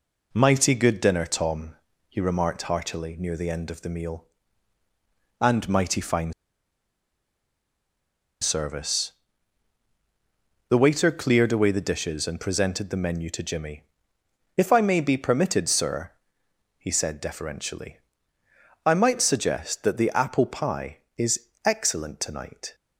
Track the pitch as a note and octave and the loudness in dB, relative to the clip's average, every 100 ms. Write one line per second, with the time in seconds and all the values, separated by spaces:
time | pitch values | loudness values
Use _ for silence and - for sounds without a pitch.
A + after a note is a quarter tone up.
0 | _ _ _ G#2 C#3 C3+ C#3 B2 A#2+ A2 | _ _ _ 2 4 4 2 4 4 4
1 | G2+ F2+ E2 - E2 D#2+ D#2 - _ _ | 2 2 -2 -2 -2 -2 -10 -16 _ _
2 | _ - F#2 F2+ E2+ - - E2+ - E2+ | _ -2 0 2 0 -2 -4 -4 -4 -8
3 | E2 E2 F2+ E2 F2 E2 D#2+ E2 F2 E2+ | -10 -8 -6 -4 -4 -4 -6 -10 -8 -6
4 | E2 E2 _ _ _ _ _ _ _ _ | -6 -8 _ _ _ _ _ _ _ _
5 | _ _ _ _ A#2+ A#2 F#2 G2 F2+ - | _ _ _ _ 2 2 2 0 0 -4
6 | - F2 E2 - _ _ _ _ _ _ | -2 -2 -2 -8 _ _ _ _ _ _
7 | _ _ _ _ _ _ _ _ _ _ | _ _ _ _ _ _ _ _ _ _
8 | _ _ _ _ - D#2+ D2 D2 C#2+ - | _ _ _ _ -2 -2 -4 -6 -4 -4
9 | - _ _ _ _ _ _ _ _ _ | -4 _ _ _ _ _ _ _ _ _
10 | _ _ _ _ _ _ _ B2 C#3 D3+ | _ _ _ _ _ _ _ 6 6 6
11 | E3+ D#3 - A#2+ A#2 A2+ G#2 G2 F2 E2+ | 0 0 4 4 4 4 4 2 -2 -4
12 | F2 D#2 E2+ E2 - F#2+ F#2+ F2+ G2 F#2+ | -4 -6 -6 -6 -4 0 0 -2 -4 -2
13 | F2+ E2+ E2 - E2 E2 D#2 D2 _ _ | -2 -4 -6 -8 -6 -6 -8 -14 _ _
14 | _ _ _ _ _ - F#3 A#3+ G#3 F3+ | _ _ _ _ _ 0 4 4 6 2
15 | D3 C3 - B2+ F#3 - E2 - D2+ C#2+ | 2 0 2 2 2 0 0 -2 -2 -4
16 | E2+ _ _ _ _ _ _ _ F#2+ - | -8 _ _ _ _ _ _ _ -4 -2
17 | E2 D2 D#2+ - D#2 D2 - - - - | -2 -4 -10 -8 -10 -8 -10 -10 -14 -18
18 | _ _ _ _ _ _ _ _ - E3 | _ _ _ _ _ _ _ _ 2 4
19 | B3 B3 - B2+ F2 C2+ - - G#2+ E2+ | 2 2 0 2 0 -2 -6 -2 -2 2
20 | A2+ - C3 - A#2+ - C#3+ D2 C2+ - | 2 2 0 0 0 -2 -4 -4 -8 -14
21 | _ - A#2 - _ _ G#3+ A3 - E2 | _ -4 -2 -2 _ _ -2 0 -2 -4
22 | D#2 - - C#2+ - - - _ _ | -8 -10 -10 -8 -12 -14 -18 _ _